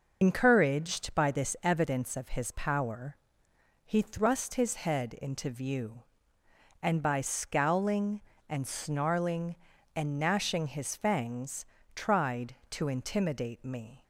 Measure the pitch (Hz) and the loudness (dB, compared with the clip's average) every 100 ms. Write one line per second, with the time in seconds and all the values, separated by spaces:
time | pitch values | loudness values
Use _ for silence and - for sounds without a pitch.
0 | _ _ 185 - 254 233 143 139 165 - | _ _ 4 6 8 8 6 2 -2 -6
1 | - - 147 139 131 - 175 165 156 131 | -2 2 2 2 -2 -2 0 2 2 0
2 | 123 131 127 - 120 - - 143 123 113 | -2 -6 -4 -4 -2 -4 -2 0 -2 -4
3 | 135 - _ _ _ _ _ _ _ 214 | -10 -12 _ _ _ _ _ _ _ 0
4 | - - 214 262 - - 240 - 175 143 | 0 2 2 2 -2 -2 -2 0 0 0
5 | 120 - 139 135 147 120 131 135 110 117 | -2 -6 -6 -4 -6 -4 -4 -2 -4 -10
6 | - _ _ _ _ _ _ _ 170 165 | -20 _ _ _ _ _ _ _ 0 2
7 | 147 139 131 - - 151 143 180 202 208 | 2 0 -2 -6 -2 2 2 2 2 0
8 | 202 208 - _ - 147 131 - - 143 | -2 -4 -10 _ -6 -4 -4 -6 -4 0
9 | 151 175 175 170 170 170 - _ _ - | 2 2 0 -2 -4 -8 -18 _ _ -4
10 | 147 143 160 202 - 175 156 147 147 - | -2 0 2 2 0 -2 -2 -4 -8 -2
11 | 214 180 117 123 135 - - _ - - | 0 0 -2 -6 -8 -12 -14 _ -16 -6
12 | - 202 139 123 120 - - - 151 127 | 2 2 2 -2 -8 -12 -14 -4 -2 -2
13 | - 208 180 131 120 117 131 127 110 131 | -2 0 0 0 -4 -6 -8 -8 -10 -18